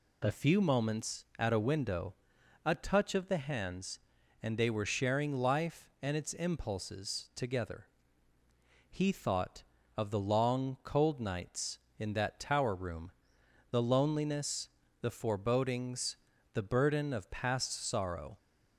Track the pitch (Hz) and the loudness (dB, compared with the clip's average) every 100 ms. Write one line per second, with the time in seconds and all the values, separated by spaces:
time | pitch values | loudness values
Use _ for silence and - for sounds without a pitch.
0 | _ _ 107 - 135 196 180 127 113 110 | _ _ -2 2 4 4 4 4 2 -2
1 | - - - - 113 113 110 156 110 87 | -4 -10 -12 -2 2 4 4 0 0 -2
2 | 92 - _ _ _ - 156 165 - 196 | -4 -10 _ _ _ -6 -2 -2 2 2
3 | 202 196 180 185 135 135 95 90 92 - | 2 -2 0 -4 -2 -2 -2 -4 -10 -12
4 | _ _ _ _ 113 113 117 107 101 - | _ _ _ _ -4 2 2 2 0 0
5 | 127 135 147 135 127 143 165 - - _ | 2 0 0 0 2 2 0 -6 -20 _
6 | 139 151 147 - 175 160 - 95 - 98 | -4 -2 -4 -4 -2 -2 -2 -4 -6 -10
7 | 98 - - - 127 127 104 - - _ | -6 -8 -8 -8 -4 -2 -2 -8 -14 _
8 | _ _ _ _ _ _ _ _ _ - | _ _ _ _ _ _ _ _ _ 0
9 | 190 - - 92 90 - - _ _ - | 0 0 0 0 0 -8 -20 _ _ -6
10 | 101 104 98 107 120 127 135 131 - 143 | -2 0 4 4 4 2 -2 -6 -2 2
11 | 156 139 107 90 92 - - - _ - | 2 2 -4 -4 -6 -8 -8 -8 _ -8
12 | 107 104 104 - - 143 131 92 90 82 | -4 0 -2 -4 0 2 2 0 -4 -6
13 | 85 _ _ _ _ _ _ 120 120 131 | -10 _ _ _ _ _ _ 0 4 4
14 | 147 151 151 147 143 - - _ _ _ | 4 0 -2 -2 -4 -6 -8 _ _ _
15 | 120 - 117 101 110 127 131 123 123 123 | -6 -2 -2 0 2 2 2 -2 -4 -4
16 | - - _ _ _ - 95 123 147 147 | -6 -6 _ _ _ -6 0 4 4 2
17 | 147 120 - - 127 131 - - - 113 | 0 -4 -6 -6 -2 -2 -2 -6 -2 -2
18 | 92 85 69 - _ _ _ | -2 -4 -8 -14 _ _ _